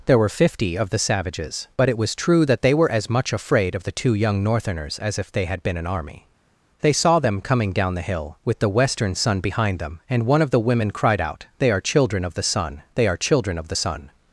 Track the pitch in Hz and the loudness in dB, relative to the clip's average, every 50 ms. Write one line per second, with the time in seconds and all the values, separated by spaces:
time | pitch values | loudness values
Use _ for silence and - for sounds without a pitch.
0 | _ - 135 113 107 104 - - 160 - - - 113 90 82 95 113 95 - 110 | _ 4 4 4 4 2 2 2 2 2 2 -2 -4 -2 -2 -2 -2 -2 -2 -2
1 | - - 110 98 87 92 - - 80 67 - - - _ _ - 131 127 117 110 | 0 0 0 0 -2 -4 -6 -8 -8 -8 -10 -12 -12 _ _ 0 2 2 2 0
2 | 110 - - - - 175 170 170 156 139 123 - - 127 143 156 165 - 117 110 | -2 -2 -2 -2 2 4 4 4 4 4 2 4 4 4 4 4 4 2 2 -2
3 | - - 113 123 131 - 117 107 - - 147 117 98 90 87 95 - 104 - - | -2 0 -2 0 0 -2 -4 -4 0 2 2 2 2 2 -2 -4 -6 -6 -8 -2
4 | - 131 113 101 110 107 101 98 98 107 117 113 - 110 90 82 76 71 - - | 0 0 2 2 2 0 2 0 0 0 0 0 -2 -4 -6 -6 -8 -8 -10 -6
5 | - 107 - - - - - 110 92 82 95 87 _ 104 87 85 85 87 98 90 | -6 -4 -4 -4 -8 -4 -4 -4 -2 -2 -4 -4 _ -4 -4 -2 -4 -4 -4 -4
6 | 73 71 - - _ _ _ _ _ _ _ _ _ _ _ _ - 151 143 - | -6 -8 -14 -18 _ _ _ _ _ _ _ _ _ _ _ _ 0 2 2 4
7 | - 175 165 170 139 117 101 98 - - 135 123 110 98 87 - 95 92 90 87 | 2 4 4 4 2 0 -2 -2 -2 0 0 2 2 0 0 0 0 0 -2 -4
8 | 82 - 95 82 76 73 - _ _ 120 110 _ 110 101 95 117 131 131 - - | -4 -4 -4 -4 -6 -8 -14 _ _ -4 0 _ 0 0 2 2 0 0 0 -2
9 | 120 98 90 - - 110 101 95 90 101 - - 113 101 92 85 82 73 82 - | -2 -2 -2 -2 0 0 0 0 -2 -2 -2 -2 -2 -2 -2 -4 -8 -10 -10 -16
10 | _ - 127 120 113 113 143 156 160 131 135 123 107 123 123 117 110 104 - - | _ -4 -2 -2 2 2 2 2 2 2 2 2 2 2 2 2 0 -2 -2 0
11 | - 120 107 92 82 76 76 - - _ _ _ 139 123 104 92 - - - 151 | 2 2 2 2 -2 -4 -6 -10 -16 _ _ _ 0 2 2 0 -2 0 2 2
12 | 135 104 101 95 90 - - - 92 - - 107 87 76 71 73 - _ _ - | 2 2 0 -2 -4 -4 -4 -4 -4 -2 -2 -2 -4 -4 -8 -12 -18 _ _ 0
13 | 117 101 87 - - - 160 135 107 104 87 82 80 80 85 - - 90 78 - | 0 0 0 -2 0 0 0 0 0 -2 -4 -4 -6 -6 -6 -4 -4 -4 -6 -6
14 | 67 - _ _ _ _ | -12 -20 _ _ _ _